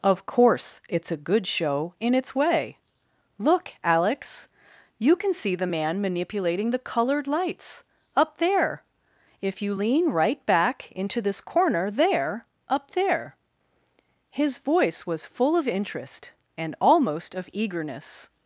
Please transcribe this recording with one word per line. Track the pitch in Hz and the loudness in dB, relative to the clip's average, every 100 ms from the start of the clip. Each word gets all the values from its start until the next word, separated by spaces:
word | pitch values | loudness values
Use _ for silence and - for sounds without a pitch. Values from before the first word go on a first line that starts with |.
"Of | 202 185 | 2 0
course, | - - 240 143 - - - | 0 4 6 4 -2 -10 -4
it's | 170 - | -4 -2
a | 156 | -6
good | 147 214 | 0 0
show | 185 - 156 143 170 _ | 0 -2 0 0 -4 _
in | 233 | 0
its | 254 254 | 0 0
way. | 262 302 185 117 - _ _ _ _ _ - | -2 2 0 -2 -12 _ _ _ _ _ -2
Look, | 233 349 - - | 2 2 0 -4
Alex, | 170 165 185 285 - - - _ _ - _ _ | 2 4 2 -2 -8 -16 -18 _ _ -20 _ _
you | 233 | 2
can | 349 403 | 4 2
see | 339 202 | -2 -2
the | 175 | -2
man | 180 165 156 185 | -2 -2 -2 -2
manipulating | 202 175 175 208 175 180 226 | -2 -2 -4 -2 -2 0 -2
the | 247 | -4
coloured | - - 240 285 277 | -2 0 0 0 -2
lights, | 302 359 - - - _ _ _ | -2 -2 -6 -14 -18 _ _ _
up | - 311 - | 0 0 0
there. | 339 392 190 143 _ _ _ _ _ _ | 2 2 0 -4 _ _ _ _ _ _
If | 196 - | -6 -4
you | 202 | -4
lean | 196 208 285 349 | -2 0 2 2
right | 170 170 277 | 2 2 0
back | - 175 185 - - | 2 2 2 -2 -12
into | - 196 240 | -6 -4 -2
this | 202 196 | -2 -4
corner | - 330 359 180 196 | -2 0 2 2 -2
there, | 214 359 349 139 214 _ _ - | 0 2 2 -2 -6 _ _ -4
up | 277 _ | -4 _
there." | 370 392 156 120 _ _ _ _ _ _ _ _ _ _ | -2 0 -2 -4 _ _ _ _ _ _ _ _ _ _
His | - 294 247 | -2 -2 -2
voice | - 349 208 - - | 0 2 2 -2 -6
was | 160 | -6
full | - - 262 339 | -6 -2 2 2
of | 269 | 0
interest | 190 202 - 123 - - _ _ | -2 -4 -8 -12 -14 -18 _ _
and | - 160 - | -8 -8 0
almost | 220 330 214 151 - | 4 6 4 -2 -6
of | 185 180 | -10 -8
eagerness. | 196 220 175 151 131 - - - _ | -6 -4 -4 -6 -8 -12 -14 -14 _